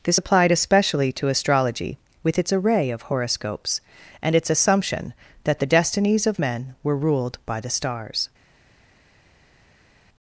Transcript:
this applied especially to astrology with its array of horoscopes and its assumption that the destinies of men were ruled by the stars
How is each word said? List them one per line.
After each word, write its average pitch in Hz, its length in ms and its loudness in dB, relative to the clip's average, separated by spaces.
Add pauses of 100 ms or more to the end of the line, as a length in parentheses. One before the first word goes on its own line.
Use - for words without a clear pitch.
this 175 160 0
applied 180 340 4
especially 160 600 2
to 139 160 -2
astrology 131 720 0 (240)
with 160 160 0
its 180 140 -2
array 190 380 2
of 117 120 -8
horoscopes - 800 -4 (420)
and 160 120 0
its 165 160 2
assumption - 640 0 (320)
that 151 140 0
the 139 80 0
destinies 202 600 2
of 208 140 -2
men 131 440 -4
were 143 140 0
ruled 139 500 0
by 110 140 -6
the 120 100 -10
stars - 580 -6 (2000)